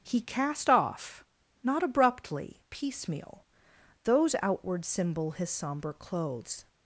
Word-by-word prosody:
He 240 -2 0
cast 275 +6 -1
off, - - +4 0.4
not 275 +7 +1
abruptly, 255 -5 +2
piecemeal, 275 -3 -7 0.6
those 275 +5 +5
outward 185 -2 -1
symbol 165 -4 -1
his 175 +1 -4
sombre 150 -2 -4
clothes. 150 - -6
195 Hz, 105 wpm, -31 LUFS, 165-265 Hz, 0.6 s, those